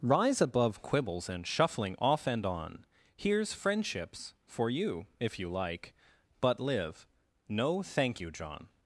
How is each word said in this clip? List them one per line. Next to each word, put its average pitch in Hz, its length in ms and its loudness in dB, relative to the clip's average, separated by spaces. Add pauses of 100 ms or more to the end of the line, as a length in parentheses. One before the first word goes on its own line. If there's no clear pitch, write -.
Rise 190 380 4
above 120 400 2
Quibbles 95 480 -2
and 87 160 -6
shuffling 113 540 2
off 143 260 2
and 117 180 0
on: 85 440 -4 (280)
Here's 208 380 0
friendships - 800 -2 (140)
for 117 200 0
you 123 380 -2 (140)
if 117 180 -2
you 92 100 -4
like; 87 460 -4 (460)
but 123 200 4
live, 123 460 -2 (420)
No, 143 360 0
thank 127 420 0
you, 82 100 -6
John. 76 380 -10 (160)